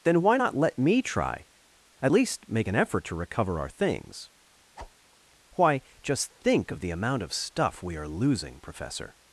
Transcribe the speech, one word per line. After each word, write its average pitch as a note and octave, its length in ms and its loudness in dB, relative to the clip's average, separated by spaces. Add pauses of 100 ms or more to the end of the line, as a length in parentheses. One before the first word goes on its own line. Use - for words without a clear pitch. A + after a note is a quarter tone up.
"Then E3+ 180 6
why G#3+ 160 6
not B3+ 220 0
let D3 220 2
me F3+ 220 4
try C2 460 -4 (540)
at C3+ 120 2
least - 380 2
make A2 200 0
an G2 80 0
effort B2 300 0
to - 100 -8
recover F2 440 -2
our C#2+ 100 -4
things? - 640 -6 (1200)
Why, D#3 280 4 (220)
just - 300 -4
think A3+ 380 0
of E2+ 100 -8
the F2 100 -4
amount G#2+ 320 -2
of D#2 100 -8
stuff - 500 -4
we F2 140 -6
are D2+ 100 -8
losing, D#2 540 -2
Professor." - 560 -12 (160)